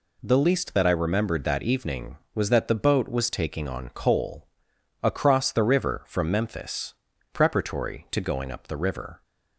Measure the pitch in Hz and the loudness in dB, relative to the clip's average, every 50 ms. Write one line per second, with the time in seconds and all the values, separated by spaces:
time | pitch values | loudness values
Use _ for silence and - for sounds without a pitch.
0 | _ _ _ _ - 104 127 139 143 170 185 180 - - - 101 90 90 90 82 | _ _ _ _ 2 4 4 4 6 4 2 2 -2 0 0 2 4 4 4 2
1 | 85 80 90 101 107 95 85 78 69 - 73 69 - 110 131 123 - 80 69 62 | 2 0 2 0 2 0 0 0 0 -2 -2 0 0 -2 -2 -2 -2 -4 -6 -6
2 | 57 57 62 - _ _ _ 110 104 98 117 113 - - 113 107 - 143 143 135 | -8 -12 -14 -16 _ _ _ -4 0 4 2 2 4 2 -2 2 4 4 4 4
3 | - - 123 120 113 - - - 85 78 - 80 76 69 64 64 64 64 _ - | 2 0 -2 -2 -2 -2 -2 -2 -2 -2 -2 -4 -4 -4 -4 -6 -8 -10 _ -2
4 | - 127 113 78 60 50 - 76 - _ _ _ _ _ _ _ _ _ _ _ | 2 2 2 2 0 -4 -8 -14 -18 _ _ _ _ _ _ _ _ _ _ _
5 | - 113 - - - 143 135 131 127 - - 120 107 110 135 131 95 67 57 - | -2 -2 -2 2 2 4 4 4 0 -2 0 0 2 2 2 2 0 -2 -6 -6
6 | - - - 92 82 80 92 107 117 110 - - - - - - - - _ _ | -10 -6 -2 -2 0 2 0 0 -2 -4 -8 -12 -10 -8 -10 -10 -10 -12 _ _
7 | _ _ _ _ _ _ _ - 151 165 - 104 - - - 71 62 52 52 - | _ _ _ _ _ _ _ 0 0 2 2 -2 -2 -2 -6 -6 -6 -6 -8 -12
8 | - _ - 107 90 - 76 67 67 65 62 - _ - 71 71 82 95 - - | -12 _ -6 -4 -2 -2 -2 -2 -4 -6 -8 -10 _ -8 -4 -2 -2 -2 -2 -4
9 | - - - - _ _ _ _ _ _ _ | -10 -12 -14 -18 _ _ _ _ _ _ _